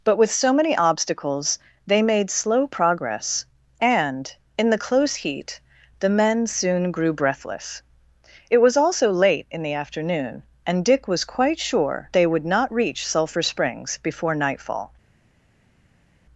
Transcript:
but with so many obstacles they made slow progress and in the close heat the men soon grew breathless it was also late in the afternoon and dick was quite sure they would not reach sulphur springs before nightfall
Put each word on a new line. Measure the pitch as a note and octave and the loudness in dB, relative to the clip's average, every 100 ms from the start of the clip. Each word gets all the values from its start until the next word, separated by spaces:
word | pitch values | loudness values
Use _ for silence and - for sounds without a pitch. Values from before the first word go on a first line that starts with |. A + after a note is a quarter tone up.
but | - G3+ | 2 4
with | A3 | 2
so | - C4 | 4 2
many | C#4 D#4+ | 2 2
obstacles | - E3+ D#3+ - D#3+ D3 C#3 D3+ - _ _ | 2 2 2 -4 -4 -4 -2 -4 -6 _ _
they | - G#3 | 0 2
made | A3 G#3+ G3 | 4 0 0
slow | - G#3+ A#3+ | -4 0 0
progress | C#4 - E3+ E3+ B2+ G#2+ - - - _ _ _ | 0 0 0 0 -4 -6 -4 -6 -8 _ _ _
and | A#3+ A3+ D3 C3 - - _ - | 0 2 0 -4 -10 -16 _ -2
in | A3+ | 0
the | A3 | 0
close | - B3+ C#4+ | 2 0 0
heat | - D#3+ C#3 - - _ _ _ _ | -2 -8 -10 -12 -18 _ _ _ _
the | G3 | 0
men | G#3 G#3+ A3+ A3+ | 2 2 2 -2
soon | - F#3 F3+ F3+ | -2 0 0 0
grew | E3 D#3+ | 0 -2
breathless | D#3 C#3 C3+ - G2 - - _ _ _ _ _ - _ | 2 0 -2 -10 -12 -12 -18 _ _ _ _ _ -20 _
it | A#3+ | 4
was | B3 | 6
also | C4+ D#4+ F4+ A3+ | 6 2 2 0
late | F3+ G3 D3+ - | 4 2 2 -4
in | E3 | -8
the | D#3 | -6
afternoon | D3 D3 - D#3+ E3+ B2+ C3 - _ | -6 -6 -6 -4 -4 -4 -10 -20 _
and | - F3+ | -4 0
dick | F#3 C4+ - | 2 2 2
was | F3 | -4
quite | - - C4 D#4+ | -4 -2 0 0
sure | - G#3+ C#3 C3 - | -2 0 0 -4 -2
they | F#3 E3+ | 2 4
would | D#3+ | 2
not | D#3 G3 C4 | 0 0 0
reach | A#3 G3+ C3 - | 0 -2 -4 -4
sulphur | E3 D#3 E3+ | -2 -2 -2
springs | D#3+ - D3 A#2 A#2+ - | -4 -2 -4 -4 -10 -6
before | E3 - E3 D#3 | -8 -4 -4 -2
nightfall | C#3+ C3+ - - G2+ _ _ _ _ _ _ _ _ _ _ _ _ _ _ | -2 -4 -8 -8 -8 _ _ _ _ _ _ _ _ _ _ _ _ _ _